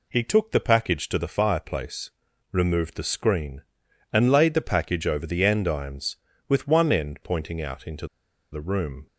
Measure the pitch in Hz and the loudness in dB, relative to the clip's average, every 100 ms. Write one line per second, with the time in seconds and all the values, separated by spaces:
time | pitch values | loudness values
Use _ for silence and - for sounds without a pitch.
0 | _ 120 113 214 - 117 - 117 - 80 | _ -4 2 0 2 -2 4 2 2 -4
1 | - 90 85 - 107 82 - 71 64 - | -2 -4 -2 0 2 0 -2 -8 -6 -12
2 | - _ _ _ _ 92 87 85 80 - | -14 _ _ _ _ 0 2 2 -2 -6
3 | 80 - 113 92 73 69 _ _ _ _ | -6 0 0 0 -4 -12 _ _ _ _
4 | _ 113 120 143 165 156 - 90 - 87 | _ 2 4 6 4 0 0 -2 0 -2
5 | 82 76 78 87 98 107 87 73 69 69 | -2 -2 -2 0 2 2 0 -2 -6 -8
6 | - - _ _ _ 139 - 160 165 95 | -8 -10 _ _ _ -2 2 2 4 2
7 | 73 73 - 85 76 82 73 65 - 78 | 0 -8 -4 -4 -2 -6 -6 -8 -10 -10
8 | 80 _ _ _ _ 76 80 98 78 67 | -10 _ _ _ _ -10 -2 -2 -2 -6
9 | 69 | -14